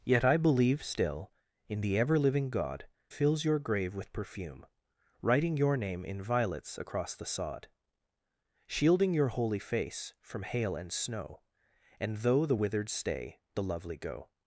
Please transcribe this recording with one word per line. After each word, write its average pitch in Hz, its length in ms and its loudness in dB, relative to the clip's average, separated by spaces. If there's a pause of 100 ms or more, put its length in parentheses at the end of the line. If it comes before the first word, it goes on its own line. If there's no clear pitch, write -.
Yet 123 220 4
I 139 120 6
believe 139 460 4
still 80 480 -2 (360)
in 104 140 -4
the 101 160 2
ever 139 200 4
living 139 320 2
God 76 360 -4 (240)
Fills 151 360 0
your 151 140 2
grave 101 360 -2
with 98 160 -8
perfume, 87 540 -8 (560)
Writing 147 360 2
your 143 200 4
name 92 260 -4
in 98 180 -6
violets 104 560 -2
across - 380 -6
the - 100 -10
sod, 76 440 -8 (1000)
Shielding 175 460 4
your 143 160 4
holy 110 300 0
face - 600 -4
from 101 220 -10
hail 107 320 -2
and 85 160 -8
snow; - 500 -8 (560)
And, 107 200 -4
though 123 280 4
the 127 140 2
withered 107 320 0
stay, 69 480 -4 (160)
the 104 80 0
lovely 87 360 -4
go. 69 320 -8 (160)